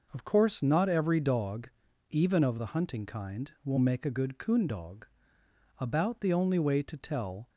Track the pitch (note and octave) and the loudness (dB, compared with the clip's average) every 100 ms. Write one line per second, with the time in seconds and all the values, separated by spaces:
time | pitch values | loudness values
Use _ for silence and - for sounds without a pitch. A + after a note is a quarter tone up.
0 | _ C3 - G#3 A3 - C#3 D#3 G3 E3+ | _ -12 2 4 4 2 2 4 4 2
1 | D#3 E3 C3+ B2 G2+ A2 A#2+ _ _ _ | 2 2 2 0 0 -6 -10 _ _ _
2 | _ D3 F3+ F#3 C3+ A2+ A2+ D#3+ F3 A#2 | _ 0 2 4 2 0 -4 -4 -4 -6
3 | G2+ A2 G2 G2+ C#3 _ C#3+ C3+ B2+ B2+ | -8 -8 -8 -8 -10 _ -2 2 2 2
4 | D3 B2 C3 C3 - A#3 E3+ G2+ E2+ G2+ | -4 -2 -4 -4 -2 0 0 -4 -8 -16
5 | - _ _ _ _ _ _ _ B2 D3+ | -20 _ _ _ _ _ _ _ -4 0
6 | G3+ A#3 G3 F3 F#3 F#3 D3 C#3+ C#3+ C#3+ | -2 -2 0 2 2 2 2 0 -2 -10
7 | - C#3+ G2 F#2 A#2+ | -6 -4 -4 -8 -12